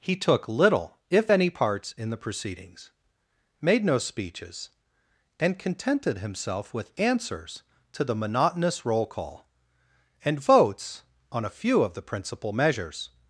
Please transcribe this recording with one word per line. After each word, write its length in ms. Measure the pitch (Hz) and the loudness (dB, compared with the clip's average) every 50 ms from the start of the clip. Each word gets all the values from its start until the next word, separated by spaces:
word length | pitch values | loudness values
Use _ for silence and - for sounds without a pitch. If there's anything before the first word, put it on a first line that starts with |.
He 140 | - - 185 | -2 -2 -4
took 320 | 185 - - 139 113 - | 0 4 2 2 2 2
little 500 | - 110 123 175 214 175 95 85 - _ _ _ _ | -4 2 4 4 6 4 2 -2 -6 _ _ _ _
if 200 | 175 208 220 220 | 2 2 4 4
any 200 | 208 185 180 | 4 4 4
parts 440 | 180 - - 127 107 101 101 - - - | 2 2 0 0 0 0 -2 -6 -12 -10
in 160 | - 113 113 | -8 -6 -6
the 60 | 113 | -6
proceedings, 760 | 110 - 117 101 - - 104 92 - - 90 85 - - - _ _ _ _ _ _ _ _ _ _ _ _ _ _ | -6 -8 -8 -8 -6 -8 -8 -10 -10 -14 -20 -20 -20 -20 -20 _ _ _ _ _ _ _ _ _ _ _ _ _ _
made 200 | 147 165 208 247 | 2 2 2 4
no 160 | 208 185 139 120 | 2 2 2 0
speeches, 680 | - - - - 98 87 - - 98 87 - - - - _ _ _ _ _ _ _ _ _ _ _ _ _ _ | -2 -4 -8 -8 -8 -8 -10 -12 -14 -14 -14 -16 -16 -16 _ _ _ _ _ _ _ _ _ _ _ _ _ _
and 180 | 156 175 190 185 | 0 0 0 -2
contented 600 | - 196 180 - - 262 285 277 - 170 110 95 | -4 -4 -4 -2 -2 -2 -2 0 0 -2 -4 -2
himself 560 | 98 107 95 - - 110 92 98 104 - - | -6 -8 -8 -6 -6 -4 -4 -6 -6 -6 -6
with 180 | 117 104 - _ - | -8 -8 -8 _ -2
answers 640 | 202 240 254 233 - - 101 80 80 - - - _ _ _ _ _ _ | 0 0 0 0 -2 -6 -10 -10 -10 -16 -18 -18 _ _ _ _ _ _
to 120 | - - 147 | -6 -4 -2
the 100 | 123 113 | -2 0
monotonous 680 | 107 110 104 110 123 143 170 170 175 170 175 165 - - | -2 -2 -2 2 2 2 2 2 0 0 0 -2 -2 -2
roll 220 | 120 113 113 110 | 0 0 0 0
call, 420 | - - 107 82 71 - - _ _ _ _ _ _ _ _ _ _ _ _ _ _ _ _ | -2 -4 -8 -8 -8 -12 -18 _ _ _ _ _ _ _ _ _ _ _ _ _ _ _ _
and 160 | - 147 156 143 | -4 -4 -4 0
votes 680 | 139 - 269 254 151 104 95 - - - - - _ _ _ _ _ _ | 4 6 8 8 8 6 2 -8 -12 -14 -14 -16 _ _ _ _ _ _
on 140 | - 117 110 | -6 -4 -4
a 40 | 101 | -4
few 320 | - - - 233 262 202 | -6 -4 0 2 4 4
of 120 | 123 95 - | 2 2 -2
the 80 | 104 | -8
principal 500 | - - - 101 98 - - - - 107 | -8 -6 -8 -8 -6 -8 -10 -6 -6 -4
measures. 560 | 101 117 143 160 139 107 90 78 - - - - _ _ _ | 0 2 2 2 2 0 -6 -8 -10 -14 -14 -16 _ _ _